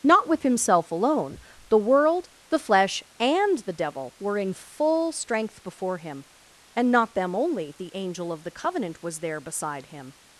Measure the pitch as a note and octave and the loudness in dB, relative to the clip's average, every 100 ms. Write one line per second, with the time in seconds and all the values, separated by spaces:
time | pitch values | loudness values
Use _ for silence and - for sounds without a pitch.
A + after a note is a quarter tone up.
0 | C#4 F#4 - D#4+ C#4 A#3+ - F3 E3 E3 | 8 6 6 0 2 2 4 2 2 -2
1 | A#3+ D4 C#3+ - - - - A3 G#3 C4+ | 0 0 -2 -10 -18 -20 2 2 4 4
2 | D4+ F4 F4 _ _ D#4+ - G3 F#3+ - | 4 0 -4 _ _ -4 4 4 4 -2
3 | - - A#3+ E4+ G#4 D#4 F#3 E3 D#3 C#3 | -12 -2 0 2 2 0 -4 -4 -4 -4
4 | B2+ _ G3+ G3+ F#3+ F#3 - - D4+ D#4+ | -12 _ -4 -2 -4 -6 -12 -2 0 2
5 | E4 - - A3 A3 - F#3 - F#3 F3+ | 0 -6 -4 -4 -4 -8 -18 -8 -6 -6
6 | D#3+ C#3 - _ _ _ _ - B3 A#3+ | -10 -14 -16 _ _ _ _ 0 4 4
7 | A3+ G3 F#3 F#3 E4 B3+ D3+ - F3+ G3 | 2 -2 -2 -2 -2 -2 -6 -10 -12 -8
8 | F#3+ F3 E3+ D#3+ E3+ - D#4+ F4+ F#3 E3 | -8 -6 -8 -8 -10 -6 -4 -4 -6 -6
9 | E3+ D#3 E3 D#3 C#3 - D#3 C#3+ C#3+ D3 | -10 -8 -8 -8 -8 -8 -6 -8 -12 -18
10 | C3 - _ | -18 -20 _